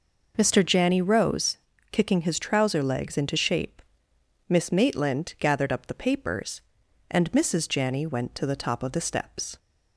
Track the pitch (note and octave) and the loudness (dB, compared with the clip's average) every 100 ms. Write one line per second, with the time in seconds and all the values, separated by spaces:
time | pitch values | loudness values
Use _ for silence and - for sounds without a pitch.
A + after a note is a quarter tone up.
0 | _ _ _ - G#3 G#3 E3 F#3 F3 F#3 | _ _ _ 0 4 4 4 4 4 2
1 | F3+ A3+ E3 - - - _ _ _ - | 4 4 4 0 -4 -6 _ _ _ -2
2 | G3+ F#3 E3 D#3+ - G#3+ G#3+ D#3+ C3+ C3 | 2 2 0 -4 -2 0 2 0 0 -2
3 | D3 - C#3+ D#3 - E3 - - _ _ | -2 -4 -2 -2 0 -2 -4 -12 _ _
4 | _ _ _ _ _ F3 - F3+ C4+ - | _ _ _ _ _ 2 2 2 2 2
5 | D3 C3 E3 - D3+ C#3+ C#3 B2+ - - | -2 -2 -6 -2 0 0 0 -2 -6 -6
6 | B3+ C#4 - F#2 - - _ _ _ _ | -2 -2 -4 -6 -6 -12 _ _ _ _
7 | _ F3 E3+ C4+ E4 F3 - D3 C3 C3+ | _ 0 2 2 2 -2 -2 -2 -2 -2
8 | D#3+ B2 B2 - C#3 C#3 - A#2+ C3 E3 | -4 -4 -4 -4 -4 -2 -4 -4 -4 -4
9 | - - - - - - _ _ _ | -4 -6 -6 -10 -12 -12 _ _ _